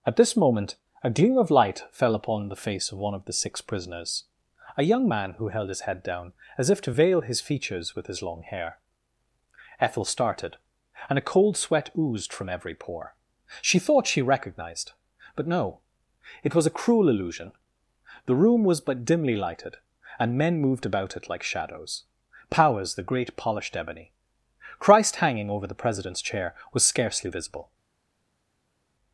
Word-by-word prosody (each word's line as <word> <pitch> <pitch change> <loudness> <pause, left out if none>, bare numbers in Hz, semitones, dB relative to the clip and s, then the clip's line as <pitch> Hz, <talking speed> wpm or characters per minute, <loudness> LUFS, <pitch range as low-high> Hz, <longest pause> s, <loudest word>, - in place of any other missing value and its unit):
At - - -1
this 235 +1 +6
moment 110 - +2 0.3
a 125 - +1
gleam 200 - +4
of 235 -9 +4
light 100 -9 +5
fell 125 -4 +2
upon 105 -2 -4
the 95 - -10
face 95 0 -4
of 100 - -12
one 105 +1 -4
of 95 -1 -11
the - - -10
six - - -2
prisoners, 85 -1 -6 0.5
a 140 - +3
young 230 - +4
man 100 - -1
who 110 +1 -6
held 105 -2 -5
his 95 - -6
head 95 0 -6
down, 90 0 -8 0.2
as 135 +7 +1
if 200 0 +4
to 135 - -4
veil 165 +6 +4
his 120 -2 -2
features 105 - -5
with - - -9
his - - -8
long 85 -1 -9
hair. - - -9 1.0
Ethel - - 0
started, - - -2 0.5
and 140 - +1
a - - +2
cold 190 -1 +4
sweat 155 -2 +1
oozed 125 - -2
from 95 - -9
every 90 - -7
pore. - - -12 0.5
She 180 - +5
thought 280 - +4
she 145 - +3
recognized, 95 -11 -2 0.4
But - - -5
no; - - -2 0.6
it 150 +1 -1
was 165 -1 +5
a 160 - +3
cruel 230 -5 +4
illusion. 95 -6 -3 0.7
The 125 - +2
room 220 - +6
was 170 -6 +3
but 130 -4 -4
dimly 155 -8 +2
lighted, 100 - -7 0.4
and 120 +2 0
men 165 +2 +2
moved 130 -3 0
about 95 -3 -3
it - - -13
like - - -6
shadows; - - -6 0.5
powers 120 - +4
the 100 - -9
great 125 +4 -3
polished 110 -3 -4
ebony - - -9 0.7
Christ 210 +1 +8
hanging 115 -11 0
over 100 0 -4
the 100 - -11
president's 95 -5 -4
chair - - -4 0.2
was - - +6
scarcely - - +2
visible. - - -9
120 Hz, 170 wpm, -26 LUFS, 100-165 Hz, 1.0 s, Christ